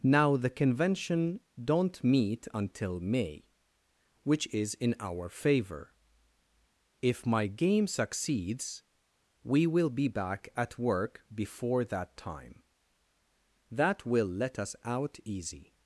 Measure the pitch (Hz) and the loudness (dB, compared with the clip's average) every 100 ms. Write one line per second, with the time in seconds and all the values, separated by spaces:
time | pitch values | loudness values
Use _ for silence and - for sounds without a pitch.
0 | 131 147 147 139 123 - 139 123 180 185 | 6 6 6 4 0 2 2 4 0 0
1 | - 170 165 180 _ - 117 160 185 180 | -2 0 0 -4 _ -8 0 2 2 2
2 | 123 135 101 113 - 110 101 - 98 90 | 4 4 4 -2 -6 -4 -4 -4 -4 -2
3 | 92 123 90 76 _ _ _ _ _ _ | -2 -2 -2 -8 _ _ _ _ _ _
4 | _ _ 139 151 - 107 107 - 120 113 | _ _ 0 0 0 -2 -2 0 -2 0
5 | 101 87 87 - 147 139 98 76 - _ | -4 -6 -8 -2 2 2 0 -10 -14 _
6 | _ _ _ _ _ _ _ _ _ _ | _ _ _ _ _ _ _ _ _ _
7 | 127 120 117 113 104 107 175 214 202 - | 0 0 0 2 0 0 2 4 2 -2
8 | 110 - - 127 87 127 - - _ _ | -2 -2 -2 -2 -2 -6 -8 -12 _ _
9 | _ _ _ _ - 139 165 170 160 123 | _ _ _ _ 0 2 4 2 2 2
10 | 143 107 92 98 - - 120 - 120 92 | 0 0 -4 -6 -6 -6 -6 -2 0 0
11 | 101 - _ 104 101 - 120 123 117 95 | -2 -6 _ -6 -6 -4 -2 0 0 -4
12 | 90 - 101 76 62 - _ _ _ _ | -6 -10 -10 -10 -14 -20 _ _ _ _
13 | _ _ _ _ _ _ _ 113 165 196 | _ _ _ _ _ _ _ 0 0 0
14 | - 120 101 92 127 117 101 - 117 123 | 2 2 2 0 -4 -4 -6 -8 -6 -4
15 | 147 - - 98 82 71 73 _ | -4 -8 -8 -8 -8 -12 -20 _